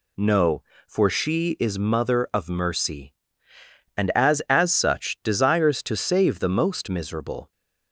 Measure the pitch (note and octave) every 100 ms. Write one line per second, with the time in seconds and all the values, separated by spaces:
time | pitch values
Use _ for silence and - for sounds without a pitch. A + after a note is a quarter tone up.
0 | _ - G#2 G#2 E2+ D2+ _ - _ -
1 | G2 - - D#3+ E3+ - A#2 G2 G#2 A2+
2 | A#2+ B2 B2 G#2 E2+ F2 F2+ E2+ - D2
3 | C2 _ _ _ _ - - _ _ -
4 | G2+ - C3+ D3 - C#3 F3+ - D#2 C#2+
5 | - - - G2+ C3 E3 D#3 C#3 - G#2+
6 | - F#3 F#3 F#2+ F2+ F#2+ F3+ - - F2+
7 | D2+ D#2+ C#2+ B1+ - _ _ _ _